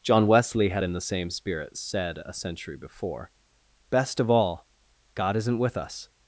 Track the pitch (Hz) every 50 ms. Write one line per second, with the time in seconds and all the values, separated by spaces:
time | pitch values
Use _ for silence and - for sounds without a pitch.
0 | _ - 117 110 107 104 110 117 117 - - 113 104 95 92 98 92 90 87 90
1 | - - 101 90 87 87 - - _ 98 87 78 73 - _ - - - - 101
2 | 90 85 82 80 - - - - - 90 85 - - - 73 69 - 69 - -
3 | - 90 73 58 - - _ _ _ _ _ _ _ _ _ _ _ _ - 127
4 | 135 - - - 127 113 120 117 104 90 85 - _ _ _ _ _ _ _ _
5 | _ _ _ - 95 95 104 113 110 123 120 113 123 123 - 98 - - - -
6 | - _ _ _ _